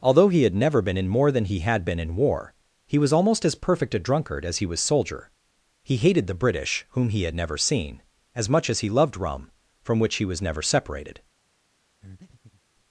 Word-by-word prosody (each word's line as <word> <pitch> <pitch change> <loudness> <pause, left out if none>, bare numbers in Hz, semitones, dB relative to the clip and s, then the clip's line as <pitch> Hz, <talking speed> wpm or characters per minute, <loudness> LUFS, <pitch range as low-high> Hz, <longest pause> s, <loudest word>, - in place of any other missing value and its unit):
Although 165 +10 +7
he 170 -5 +4
had 95 - +3
never 145 +8 +3
been 95 -2 -3
in 95 0 -2
more 130 +9 +3
than 120 -5 0
he 100 -1 -3
had 105 +1 -1
been 85 -1 -3
in 85 0 -6
war, - - -1 0.3
he 145 - 0
was 145 +1 +3
almost 210 +5 +3
as 160 - +3
perfect 170 -6 -2
a - - 0
drunkard 140 - -3
as 85 0 -2
he 100 - -2
was 85 -3 -5
soldier. - - 0 0.5
He 135 - -1
hated 170 - +3
the 95 - -5
British, 90 - -1
whom 125 -2 0
he 105 -2 -2
had 85 -1 -5
never 85 -3 -5
seen, 70 0 -1 0.3
as 115 -3 -3
much 160 0 +2
as 115 - 0
he 110 - -3
loved 135 - +2
rum, 80 -8 -7 0.3
from 115 -1 -1
which 110 -1 +1
he 110 - -1
was 90 -4 -5
never 75 -1 -4
separated. 75 - -2
110 Hz, 210 wpm, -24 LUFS, 90-145 Hz, 0.5 s, Although